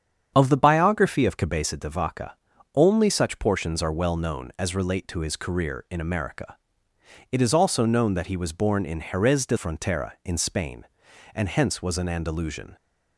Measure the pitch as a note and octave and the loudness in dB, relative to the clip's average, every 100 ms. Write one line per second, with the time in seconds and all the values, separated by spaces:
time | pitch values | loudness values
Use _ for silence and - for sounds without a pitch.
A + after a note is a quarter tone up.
0 | _ _ _ C#3 C3+ C#3 D3 D#3 F#3 G#3 | _ _ _ 2 4 6 6 6 4 4
1 | G3 - A2 - E2+ D#2+ D2+ D2 D2+ E2+ | 2 4 0 2 -2 -2 -4 -6 -6 -4
2 | D#2 - - - _ _ _ C#3 F3 A3 | -4 -6 -14 -14 _ _ _ 4 4 6
3 | G#3+ - A#2+ - A2+ F#2+ E2 D#2+ E2 D#2 | 2 2 -2 0 0 0 -2 -2 -2 0
4 | F2 E2+ E2 C#2 B1 - F#2 F#2 F2+ F#2+ | 0 0 -2 -6 -10 -6 -4 -2 -2 -2
5 | - F2+ D#2 - - F2+ D#2+ B1+ - F2 | -4 -6 -6 -6 -4 -2 -2 -6 -8 -6
6 | D#2+ F2 B1+ - - - _ _ _ _ | -4 -4 -6 -10 -16 -18 _ _ _ _
7 | _ - _ B2+ A#2+ D#3 F#3 - A2+ A#2 | _ -20 _ 0 2 4 2 2 2 2
8 | A2+ F2+ E2+ F#2 F2 E2 G#2+ G2+ D#2 E2 | 2 0 -2 -4 -6 -2 0 0 -2 -6
9 | - F#2 A2+ C#3+ B2 A#2 F2 D#2 - E2 | -4 0 2 2 0 -2 -2 -6 -4 -4
10 | A#1 - - E2+ - G#2+ D2+ A#1+ - _ | -4 -10 -6 -4 -2 -4 -6 -10 -18 _
11 | _ - - - G2 - B2+ - F2+ F2 | _ -20 -12 -6 -2 2 0 0 -4 -2
12 | F2 E2+ E2 D#2+ D#2+ A#1+ G1+ - _ _ | -2 -2 -2 -2 -4 -6 -14 -20 _ _
13 | _ | _